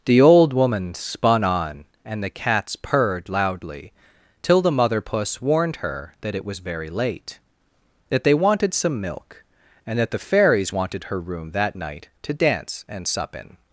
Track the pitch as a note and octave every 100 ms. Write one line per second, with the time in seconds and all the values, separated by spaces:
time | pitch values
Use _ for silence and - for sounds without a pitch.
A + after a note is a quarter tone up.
0 | - B2 C#3+ E3+ D#3+ C3 B2+ G#2 F2+ F2
1 | - - A#2 A2+ G2 F2+ D#2 D2 - _
2 | A2 A2 G2 - B2 G#2+ - - - C#3+
3 | A2+ F2+ - F#2+ F#2+ F#2 E2+ C#2+ - _
4 | _ _ _ _ - F#3 F3 C3+ A#2+ A2
5 | - A2 G#2+ - C3 D#3 E3 - E2 C#2
6 | C#2+ _ G#2+ F#2+ G2+ F#2+ F2+ E2 D#2+ F2+
7 | B2 - - - _ _ _ _ _ _
8 | _ C3 - D3 F#3+ G#3 G3 - F3 B2+
9 | F#2+ - _ - _ _ _ _ - A#2
10 | A2+ G#2 - G3 F#3+ A2 F#2+ G2 F#2 G2
11 | - F#2+ E2+ E2+ D#2+ F#2+ G#2 F#2 D#2 D2
12 | - _ - D3+ D#3+ F#2+ - - - G2+
13 | F2 - D#2 C#2+ - - _